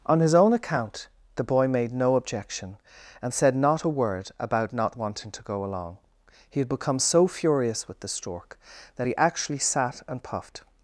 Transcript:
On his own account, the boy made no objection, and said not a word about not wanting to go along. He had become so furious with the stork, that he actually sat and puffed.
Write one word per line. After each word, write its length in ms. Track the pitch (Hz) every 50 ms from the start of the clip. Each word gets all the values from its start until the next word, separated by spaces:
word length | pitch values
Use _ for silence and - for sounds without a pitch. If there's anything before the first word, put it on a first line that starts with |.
| _
On 140 | - 156 165
his 140 | 165 156 160
own 180 | 170 196 220 240
account, 540 | 233 - - 160 131 113 101 - - - _ _ _ _ _ _
the 80 | - 127
boy 240 | - 135 131 131
made 260 | 131 127 123 120 120 123
no 220 | 127 127 127 131
objection, 640 | 127 120 - 123 104 98 _ - - 101 92 101 - _ _ - - - - - -
and 120 | - 127 -
said 220 | - 156 135 127
not 280 | 135 139 147 156 156 -
a 60 | 165
word 400 | 151 139 123 107 95 92 98 - - -
about 340 | 120 110 117 113 113 101 -
not 240 | 120 110 - -
wanting 340 | 123 110 104 98 - - 107
to 120 | - - -
go 200 | - 101 101 98
along. 340 | 98 98 90 87 85 92 - _ _ _ _ _ _ _ - _ _
He 100 | - 143
had 80 | 135
become 320 | 123 139 127 - 151 135 131
so 280 | - - - 170 180
furious 600 | 180 - - - 160 147 139 123 117 110 - -
with 120 | - - _
the 60 | -
stork, 520 | 101 - - - 101 87 90 - _ - _ _ - - - - - _
that 100 | - 123
he 100 | 127 -
actually 420 | - 151 170 - - - - 147 135
sat 440 | - - - 143 127 120 - - - -
and 140 | 139 123
puffed. 400 | - - - 90 - - _ - _ _ _ _